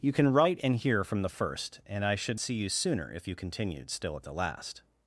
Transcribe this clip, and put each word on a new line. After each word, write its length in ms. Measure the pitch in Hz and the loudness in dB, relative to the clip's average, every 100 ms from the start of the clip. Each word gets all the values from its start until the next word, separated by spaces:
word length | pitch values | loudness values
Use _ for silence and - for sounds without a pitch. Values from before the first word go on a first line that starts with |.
You 80 | 139 | 2
can 220 | 139 143 | 6 6
write 260 | 135 165 180 | 8 6 4
and 120 | 135 | 0
hear 280 | 120 139 107 | 2 2 2
from 180 | 95 104 | 2 0
the 80 | 95 | -2
first, 500 | - 90 69 - - | -2 -4 -4 -10 -12
and 180 | - 101 | -8 -2
I 120 | 101 | 0
should 240 | 104 - 110 | 0 -2 -4
see 160 | - 117 | -4 -2
you 120 | 98 | -2
sooner 440 | - 185 120 64 | 0 0 0 -2
if 160 | 78 - | -8 -8
you 80 | 87 | -6
continued 560 | 92 - 104 73 62 | -6 -4 -4 -4 -8
still 240 | - 87 73 | -6 -6 -6
at 80 | |
the 80 | 71 | -8
last. 500 | 76 87 - - - _ _ | -4 -4 -4 -14 -16 _ _